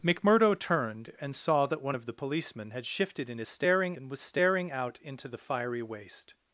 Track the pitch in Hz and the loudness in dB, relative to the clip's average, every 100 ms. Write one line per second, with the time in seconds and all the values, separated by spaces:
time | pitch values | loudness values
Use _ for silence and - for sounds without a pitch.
0 | 170 170 202 220 220 196 - 165 113 110 | 2 4 6 6 6 4 2 2 2 -4
1 | 117 - 143 135 - 151 143 156 135 139 | -12 -10 -6 -4 4 4 4 0 -2 -4
2 | 117 - 135 156 151 113 107 120 117 - | -6 -6 -4 -2 -4 -8 -10 -8 -6 -2
3 | 196 - 123 117 113 - 180 185 185 160 | -2 -2 -6 -4 -6 0 4 4 2 -4
4 | 131 135 - - 180 185 180 135 123 - | -10 -6 -2 2 4 2 -2 -4 -4 -6
5 | 147 135 131 117 - 131 123 120 113 107 | -12 -10 -10 -12 -4 -4 -2 -4 -6 -10
6 | 98 - - - _ | -10 -14 -16 -20 _